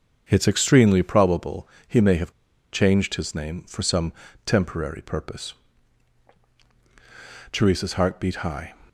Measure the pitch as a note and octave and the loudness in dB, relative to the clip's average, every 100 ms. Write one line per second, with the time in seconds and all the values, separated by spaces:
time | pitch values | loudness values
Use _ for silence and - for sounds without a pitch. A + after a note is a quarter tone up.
0 | _ _ _ G2 - - - C#3 A2 F#2+ | _ _ _ 0 2 0 4 6 8 4
1 | F2+ A2 F#2 E2+ D#2+ G2+ - _ _ B2+ | 2 2 2 0 -4 -12 -14 _ _ 2
2 | G2+ E2+ E2+ _ _ _ _ - G2 G2 | 4 2 -2 _ _ _ _ 0 2 2
3 | F#2+ - D#2+ E2 D2+ F2 - - - F2+ | 0 -8 -8 -10 -10 -12 -12 -8 -4 -4
4 | E2 - - - - A2 F2 E2+ D2+ D#2+ | -4 -10 -20 -16 -2 0 0 -6 -8 -10
5 | - D#2+ - - - - _ _ _ _ | -10 -10 -10 -16 -16 -18 _ _ _ _
6 | _ _ _ _ _ _ _ _ _ _ | _ _ _ _ _ _ _ _ _ _
7 | _ - - - - - G#2 F2+ F#2+ - | _ -20 -20 -20 -14 0 0 2 -4 -2
8 | F#2 - F#2 - - C#2+ - - - | -2 -2 -6 -6 -8 -10 -14 -20 -20